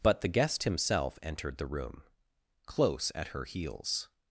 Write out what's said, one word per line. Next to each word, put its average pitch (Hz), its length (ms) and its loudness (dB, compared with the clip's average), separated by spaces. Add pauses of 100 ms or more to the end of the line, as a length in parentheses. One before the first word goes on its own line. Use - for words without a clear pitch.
But 107 180 6
the 104 60 0
guest 120 360 2
himself 78 580 2
entered 76 360 -4
the 71 100 -4
room, 67 360 -6 (640)
close 92 480 2
at - 160 -6
her 67 160 -6
heels. - 680 -6 (180)